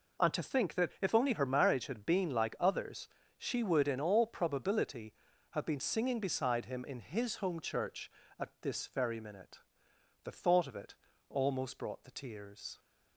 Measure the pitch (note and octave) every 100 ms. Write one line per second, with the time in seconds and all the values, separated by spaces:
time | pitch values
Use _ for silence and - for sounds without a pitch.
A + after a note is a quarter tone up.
0 | _ - E3+ - D#3 C4+ F3+ - E3+ -
1 | F#3+ A3+ C#4 E3 C3+ C#3 F#3+ C#3 - A#2
2 | G#2 F3+ F3+ A#2+ A2+ - F3+ E3 G#2+ -
3 | - _ _ _ - A#3+ G#3+ D#3+ C#3+ C3
4 | D#3+ G#3+ A3+ - E3 C#3 D3 A3 D3 B2
5 | G#2+ _ _ _ _ D#3 D3+ C#3+ - A3+
6 | B3+ A#3+ G3 - C3+ A#2+ A2 B2+ B2+ B2
7 | G2 F3 A#3+ - F#3+ E3+ - B2 G#2 -
8 | - _ - - C#3+ _ C#3+ A#2+ - C#3
9 | A#2+ A2+ A2 G2+ - - _ _ _ _
10 | _ _ - - F3 F3+ C#3 G#2+ - -
11 | _ _ _ C#3+ C3+ C3 C3 - A2+ -
12 | - - C3 G#2+ G2+ G2+ - - _ _
13 | _